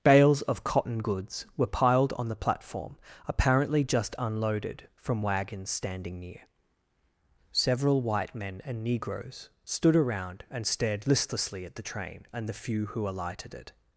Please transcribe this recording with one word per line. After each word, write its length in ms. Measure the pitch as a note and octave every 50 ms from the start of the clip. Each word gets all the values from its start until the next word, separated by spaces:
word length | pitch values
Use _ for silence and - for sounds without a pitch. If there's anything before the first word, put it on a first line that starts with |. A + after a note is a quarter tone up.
| _
Bales 380 | C#3 C#3 C#3 C#3+ D3 D3 C#3 -
of 200 | - B2+ - -
cotton 400 | - - - - - A#2 A2
goods 440 | G#2+ A2 G2 F#2+ G2 - - - - - _
were 100 | - C3
piled 460 | G#2+ - - C3+ B2 B2 C3 C#3 C3+ -
on 160 | - A#2+ A2+
the 60 | A2
platform, 600 | - - A#2 G2+ - - - - G2+ - - - - - - - - -
apparently 560 | - - - - C3+ B2+ C3 C#3+ - D3+ D3+ C#3
just 320 | B2+ - A#2 G#2 - -
unloaded 720 | - B2+ A2+ A2 A2 A2 G#2+ G#2+ G#2+ G#2 G2+ - - - _ _
from 280 | _ _ - B2 G#2+
wagons 480 | G#2 G#2 G2 F#2+ G2 - - F#2+ F#2 -
standing 500 | - - - G2 F#2 F#2 F2+ F2 F#2 F2+
near. 220 | F2+ F2 F2+ - - _ _ _ _ _ _ _ _ _ _ _ _ _ _ _ _ _ _ _ _ _
Several 500 | - - - C3 B2+ B2 C#3+ C#3+ C#3 C3+
white 340 | B2 A2+ G#2+ G#2 F#2 - -
men 280 | A#2 G2+ G2 F#2+ F#2+ -
and 200 | C#3+ A#2+ A2+ A2
Negroes 680 | A#2+ A#2+ A2+ - G#2 G2 G2 - C3 - - - - _ _ _
stood 320 | - - - - E3 D#3+
around 480 | E3 D3 B2 A2 G2 F#2 F2+ F2+ - - _
and 160 | - B2 A2
stared 420 | - - - B2 A2 G#2 G#2 A2 C3+
listlessly 560 | C#3+ - - - - A#2 - - - F#2+ F2+
at 100 | F2+ -
the 80 | -
train 440 | - - - A2 F#2 D#2+ - - - _
and 160 | - A#2+ A2 G#2+
the 60 | G2+
few 320 | - - - A2 G#2+ G#2+
who 220 | G2+ - A#2 G#2+ G2
alighted 460 | F#2+ F#2+ F2 F2 F2 - - - -
it. 180 | - - - _ _ _ _ _